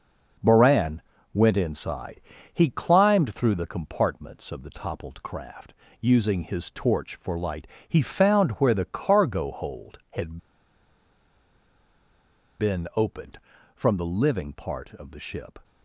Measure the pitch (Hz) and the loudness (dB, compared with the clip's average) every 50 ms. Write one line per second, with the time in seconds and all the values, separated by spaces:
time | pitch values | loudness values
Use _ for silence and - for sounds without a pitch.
0 | _ _ _ _ _ _ _ _ - 113 113 113 117 135 143 113 82 78 78 82 | _ _ _ _ _ _ _ _ 4 6 8 8 8 6 6 4 0 -2 -6 -10
1 | _ _ _ _ _ _ _ 101 110 113 95 101 90 78 76 - - 87 73 64 | _ _ _ _ _ _ _ 4 4 4 4 2 0 -2 -4 -8 -8 -8 -8 -8
2 | 62 - - - _ - - - - - _ - 170 139 - - - - 170 185 | -10 -14 -16 -18 _ -20 -20 -20 -20 -12 _ 0 0 2 0 -8 2 4 6 6
3 | 202 208 208 196 156 113 - - 123 113 104 87 85 - - 87 78 - - - | 6 6 4 4 2 0 -2 0 2 2 2 2 -2 -4 -6 -8 -8 -8 -2 0
4 | 113 90 71 _ 76 - - _ - - 82 69 65 73 - - - 92 82 - | 0 0 0 _ -16 -16 -16 _ -12 -12 -10 -10 -12 -14 -14 -8 -8 -8 -8 -8
5 | - 73 73 - - - - 78 67 60 - - - - - _ _ _ _ _ | -10 -14 -14 -14 -12 -10 -10 -10 -10 -12 -16 -18 -20 -20 -20 _ _ _ _ _
6 | - 120 127 120 101 107 98 90 80 - 101 87 87 - _ - - 127 107 80 | 2 4 4 4 4 2 -2 -2 -2 -4 -6 -6 -6 -8 _ -2 0 0 0 0
7 | 67 - - - _ - 85 85 87 82 76 80 - - - - - _ - 160 | -2 -8 -18 -12 _ -6 -4 -4 -4 -6 -6 -8 -12 -16 -20 -20 -10 _ 0 0
8 | 123 - - - 190 202 208 208 190 131 107 - 139 127 113 95 90 _ - - | 0 0 2 2 2 4 4 2 2 0 0 0 2 2 2 0 -2 _ -8 -8
9 | - - 202 214 190 123 98 90 82 82 - - - 73 67 - 52 - - - | 0 2 2 2 2 0 -2 -4 -6 -6 -8 -8 -8 -8 -8 -12 -16 -18 -20 -20
10 | _ _ - - 90 80 82 85 _ _ _ _ _ _ _ _ _ _ _ _ | _ _ -8 -8 -8 -8 -10 -14 _ _ _ _ _ _ _ _ _ _ _ _
11 | _ _ _ _ _ _ _ _ _ _ _ _ _ _ _ _ _ _ _ _ | _ _ _ _ _ _ _ _ _ _ _ _ _ _ _ _ _ _ _ _
12 | _ _ _ _ _ _ _ _ _ _ _ _ 110 104 95 87 85 - - 110 | _ _ _ _ _ _ _ _ _ _ _ _ -2 -2 -2 -2 -6 -4 -2 -2
13 | 110 98 _ - - - - - _ _ _ _ _ _ _ _ - 123 104 87 | -2 -2 _ -12 -16 -16 -20 -20 _ _ _ _ _ _ _ _ 0 0 0 0
14 | 85 85 87 101 131 151 127 98 76 73 71 - - - 73 64 - - - - | -2 -2 0 0 0 0 0 -2 -6 -8 -12 -10 -10 -8 -8 -8 -10 -14 -18 -18
15 | 76 69 - - - - - 76 - - _ - - _ _ _ | -18 -16 -16 -16 -14 -10 -12 -12 -12 -12 _ -20 -20 _ _ _